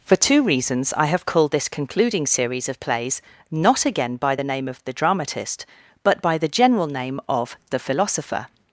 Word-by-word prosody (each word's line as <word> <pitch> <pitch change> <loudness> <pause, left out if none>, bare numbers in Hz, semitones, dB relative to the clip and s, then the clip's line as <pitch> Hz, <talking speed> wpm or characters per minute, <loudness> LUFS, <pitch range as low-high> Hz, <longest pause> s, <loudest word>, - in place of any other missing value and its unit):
For 190 - +5
two 285 +9 +5
reasons 130 - +1
I 155 - +4
have 180 +3 0
called 160 -4 +2
this 145 -3 0
concluding 150 - -1
series 125 0 +1
of 135 - -7
plays 125 0 -2 0.3
not 205 - +3
again 125 - -1
by 135 +1 0
the 140 +1 -4
name 135 -1 -4
of 130 0 -11
"The 130 - -7
Dramatist," 160 +9 -2 0.4
but 200 - +3
by 165 -3 +1
the 160 0 -1
general 230 -1 +4
name 130 -1 -6
of - - -2
"The - - -2
Philosopher." - - -2
145 Hz, 185 wpm, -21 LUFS, 130-180 Hz, 0.4 s, For